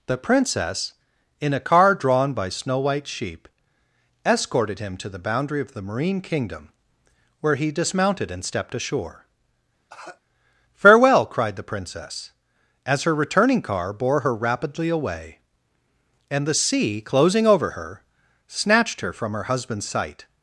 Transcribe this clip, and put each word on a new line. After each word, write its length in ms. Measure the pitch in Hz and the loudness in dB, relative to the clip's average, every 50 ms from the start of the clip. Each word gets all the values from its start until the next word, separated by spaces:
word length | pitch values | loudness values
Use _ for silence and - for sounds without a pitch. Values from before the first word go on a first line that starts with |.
| _ | _
The 100 | - 127 | -4 -4
princess, 760 | 123 - - 247 277 254 - - 104 85 85 95 - - - _ _ _ _ _ _ _ _ _ _ | -4 2 2 2 2 2 0 -2 -2 -4 -4 -4 -6 -8 -8 _ _ _ _ _ _ _ _ _ _
in 140 | 147 147 139 | -2 -2 -2
a 60 | 127 | -2
car 360 | - - 170 175 190 196 196 | 2 4 6 6 8 6 4
drawn 380 | 196 - 131 127 127 135 139 131 | 2 2 2 4 4 2 0 -2
by 160 | 113 95 92 | -4 -4 -4
snow 320 | - - - 135 131 135 | -6 -8 -4 -4 -2 0
white 260 | 135 143 139 147 143 | 0 -2 -2 -2 -6
sheep, 420 | - - - 120 90 82 - _ - _ _ _ _ _ _ _ _ _ _ _ _ _ _ _ | -10 -10 -8 -8 -8 -8 -12 _ -20 _ _ _ _ _ _ _ _ _ _ _ _ _ _ _
escorted 540 | 180 233 226 - - - 131 110 101 98 - | 0 0 0 -2 -2 -2 -2 0 -2 -4 -8
him 160 | 104 98 92 90 | -8 -8 -8 -10
to 120 | - 107 | -10 -12
the 80 | 92 92 | -12 -8
boundary 420 | 90 107 110 127 143 143 151 143 | -6 -4 -2 -2 -2 -4 -4 -6
of 140 | 127 - _ | -6 -6 _
the 80 | 110 | -12
marine 400 | 95 98 107 120 151 185 196 190 | -10 -8 -6 -4 -2 -2 -4 -4
kingdom, 500 | 185 - 170 151 123 92 82 78 73 - _ _ _ _ _ _ _ _ _ _ _ _ _ _ | -6 -4 -4 -4 -4 -4 -8 -12 -14 -20 _ _ _ _ _ _ _ _ _ _ _ _ _ _
where 160 | - 151 147 | -2 0 0
he 140 | 123 156 156 | 0 -2 -4
dismounted 640 | 143 170 170 - - 185 185 202 190 - 104 85 | -2 -4 -4 -2 0 0 0 0 0 -2 -6 -8
and 120 | 90 92 87 | -8 -10 -10
stepped 300 | - - 110 95 - - | -6 -6 -6 -6 -6 -8
ashore. 520 | 123 - - 147 131 90 80 - - _ _ _ _ _ _ _ _ _ _ _ _ _ _ - - - - - _ _ _ _ _ _ _ _ _ _ _ _ | -8 -6 -4 -6 -6 -6 -8 -12 -18 _ _ _ _ _ _ _ _ _ _ _ _ _ _ -20 -18 -18 -18 -18 _ _ _ _ _ _ _ _ _ _ _ _
"Farewell!" 520 | _ - 202 214 233 254 269 254 170 113 | _ 8 8 10 10 8 6 6 4 2
cried 300 | - - - 117 107 95 | 0 -2 -2 -2 -2 -4
the 80 | 98 - | -8 -10
princess, 680 | - 117 101 92 - - 85 82 - - - - - _ _ _ _ _ _ _ _ _ _ _ | -8 -8 -8 -8 -10 -12 -14 -14 -12 -14 -16 -16 -18 _ _ _ _ _ _ _ _ _ _ _
as 180 | 127 139 143 - | -2 -2 0 0
her 120 | 170 156 | 0 0
returning 460 | 147 147 143 - 185 220 262 262 196 | 0 -2 0 2 4 4 4 2 0
car 320 | - - 101 92 87 95 104 | 0 -2 -2 -2 -2 -4 -4
bore 280 | 107 127 127 143 151 | -2 0 0 0 2
her 140 | 113 127 120 | 2 0 0
rapidly 540 | 104 113 117 120 - - 147 143 170 165 165 | 0 0 -2 -2 -2 -4 -8 -6 -4 -2 -2
away, 500 | 165 160 143 101 85 82 80 80 - _ _ _ _ _ _ _ _ _ _ _ _ _ _ _ _ _ _ _ | -2 -2 -2 -4 -6 -6 -12 -16 -20 _ _ _ _ _ _ _ _ _ _ _ _ _ _ _ _ _ _ _
and 160 | 143 143 143 | -4 -2 -2
the 60 | 156 151 | 0 0
sea, 480 | - - - 269 277 233 117 104 107 | 0 0 0 0 0 0 0 -2 -6
closing 440 | 107 - - 131 147 180 190 226 220 | -6 0 4 4 4 6 4 4 4
over 260 | 220 208 165 113 87 | 4 4 4 2 -4
her, 320 | - 85 85 80 92 - _ _ _ _ _ _ _ _ _ | -6 -8 -12 -12 -14 -18 _ _ _ _ _ _ _ _ _
snatched 540 | _ - - - 202 214 233 226 - - - | _ -8 -4 2 4 4 4 4 0 -4 -6
her 120 | - 92 82 | -6 -6 -4
from 200 | - 117 107 107 | -4 -6 -4 -4
her 100 | 107 95 | -6 -2
husband's 420 | - 127 127 120 - 117 104 - | -2 -2 -4 -2 -6 -6 -6 -6
sight. 380 | - - 117 92 78 76 - - _ _ _ | -4 -4 -4 -4 -4 -8 -18 -20 _ _ _